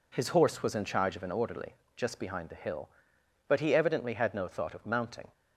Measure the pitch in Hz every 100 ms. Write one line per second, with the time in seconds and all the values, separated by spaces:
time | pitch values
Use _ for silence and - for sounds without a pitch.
0 | _ - 127 175 139 - 117 110 98 110
1 | 95 90 92 92 120 87 - - _ -
2 | 123 - 98 92 82 - 107 76 - _
3 | _ _ _ _ _ 135 151 139 160 151
4 | 120 110 110 104 90 - 80 87 104 117
5 | 117 - - _ _